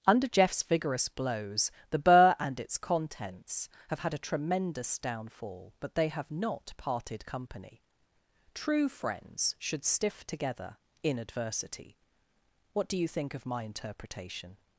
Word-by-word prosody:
Under 245 +8 +7
Jeff's 190 -6 +5
vigorous 160 -6 +1
blows 105 -5 0 0.2
the 155 - +1
burr 180 +3 +10
and 140 -4 -4
its 120 - -1
contents 145 - -3 0.2
have - - -3
had 165 -1 -3
a - - -2
tremendous 160 -3 -1
downfall, 110 -5 -9
but 140 - -9
they 160 -1 +3
have 155 0 -7
not 205 +8 -4
parted 115 -3 -5
company. 125 -1 -11 0.7
True 300 -2 +1
friends 270 - -2
should - - -4
stiff 210 -2 +3
together 135 -9 -6 0.3
in 145 -6 0
adversity. 115 0 -5 0.7
What 205 -2 -1
do 195 - -2
you 170 -2 0
think 150 -4 -5
of 140 - -10
my 120 -2 -4
interpretation?" 100 -3 -10
145 Hz, 140 wpm, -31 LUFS, 115-175 Hz, 0.7 s, burr